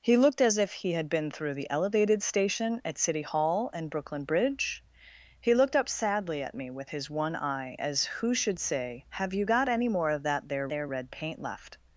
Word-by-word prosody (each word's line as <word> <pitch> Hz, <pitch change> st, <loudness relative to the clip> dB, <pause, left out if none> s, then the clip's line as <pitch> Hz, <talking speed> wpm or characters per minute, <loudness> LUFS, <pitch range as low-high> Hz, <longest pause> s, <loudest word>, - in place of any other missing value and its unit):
He 240 Hz, 0 st, +6 dB
looked 270 Hz, +1 st, +6 dB
as 225 Hz, -4 st, +6 dB
if 205 Hz, -1 st, +2 dB
he 185 Hz, -4 st, -3 dB
had 160 Hz, -2 st, -2 dB
been 155 Hz, -2 st, 0 dB
through 150 Hz, 0 st, -4 dB
the 140 Hz, 0 st, -7 dB
elevated 210 Hz, +6 st, +3 dB
station 225 Hz, +4 st, +1 dB
at 160 Hz, -4 st, -5 dB
City 160 Hz, -2 st, +2 dB
Hall 160 Hz, +9 st, 0 dB
and 160 Hz, -3 st, -7 dB
Brooklyn 150 Hz, -1 st, -5 dB
bridge. 255 Hz, -, 0 dB, 0.6 s
He 235 Hz, -, +4 dB
looked 265 Hz, +3 st, +4 dB
up 275 Hz, -3 st, +4 dB
sadly 200 Hz, -8 st, -1 dB
at 135 Hz, -, -7 dB
me 130 Hz, -1 st, -8 dB
with 135 Hz, +1 st, -10 dB
his 145 Hz, -2 st, -5 dB
one 155 Hz, +2 st, -2 dB
eye 135 Hz, -3 st, -4 dB
as 145 Hz, -1 st, +1 dB
who 235 Hz, +2 st, -1 dB
should 210 Hz, -6 st, +1 dB
say, 125 Hz, -5 st, -3 dB
"Have 190 Hz, 0 st, -4 dB
you 205 Hz, +1 st, +1 dB
got 240 Hz, +5 st, +3 dB
any 240 Hz, 0 st, +2 dB
more 170 Hz, -7 st, +1 dB
of 150 Hz, -1 st, -1 dB
that 145 Hz, -2 st, -1 dB
there 140 Hz, -1 st, -2 dB
there 150 Hz, 0 st, -3 dB
red 130 Hz, -2 st, -6 dB
paint 160 Hz, 0 st, -7 dB
left?" -, -, -9 dB
160 Hz, 215 wpm, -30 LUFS, 145-215 Hz, 0.6 s, He